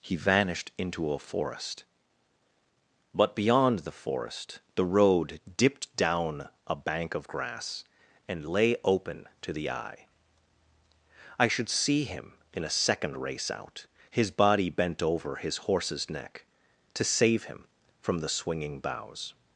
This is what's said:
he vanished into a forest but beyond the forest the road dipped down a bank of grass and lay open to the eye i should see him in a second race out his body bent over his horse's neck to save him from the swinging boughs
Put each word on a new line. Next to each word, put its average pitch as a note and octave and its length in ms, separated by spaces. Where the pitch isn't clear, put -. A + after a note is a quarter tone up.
he - 140
vanished F#2+ 600
into E2+ 360
a C#2 60
forest - 640
but G#2 220
beyond A#2 440
the D2 120
forest - 680
the F#2+ 80
road F2+ 560
dipped - 380
down E2 540
a D#2 80
bank D#3 400
of D3+ 140
grass B2 560
and D#2+ 220
lay G#2+ 280
open F#2 400
to - 100
the D2+ 180
eye - 380
i A#2+ 80
should A2+ 220
see D3 340
him E2+ 300
in F2+ 100
a D#2 60
second - 480
race C2 320
out - 360
his G#2+ 200
body G2+ 380
bent F2 320
over D#2+ 340
his D#2 220
horse's - 520
neck D2 340
to - 100
save A2+ 420
him - 200
from F2+ 180
the D2+ 100
swinging D2+ 500
boughs - 540